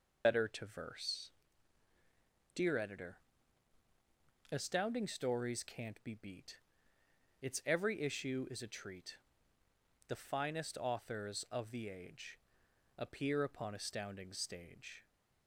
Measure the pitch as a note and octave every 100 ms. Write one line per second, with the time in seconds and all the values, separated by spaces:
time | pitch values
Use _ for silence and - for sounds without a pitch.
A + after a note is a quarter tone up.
0 | _ _ A#2 A#2 A2 - G#2+ F2+ D#2+ -
1 | - - - _ _ _ _ _ _ _
2 | _ _ _ _ _ - F3+ C3 G#2 F#2+
3 | F2+ - _ _ _ _ _ - _ _
4 | _ _ _ _ - C#3+ - F3+ G#3+ A#3+
5 | G3+ - C3 A#2+ A#2+ A#2+ - - A2+ G#2
6 | A#2 G#2+ G2+ F2+ - - _ _ _ _
7 | _ _ _ _ C3 - C3 E3+ G#3 G#3
8 | C#3+ - C3+ C3 B2+ A#2+ A2+ - G#2 F#2
9 | - - _ _ _ _ _ _ _ _
10 | - A#2 - C#3 D3 D#3+ D3+ - B2 A#2+
11 | - A2 G#2 G2+ - B2 A2 A#2+ G#2+ F#2
12 | F2+ - - - _ _ _ _ _ -
13 | A#2 - C#3 D3 C#3+ - G#2+ G#2 - A2
14 | G2+ G2 F#2 F2+ - F2 E2+ - - -
15 | - _ _ _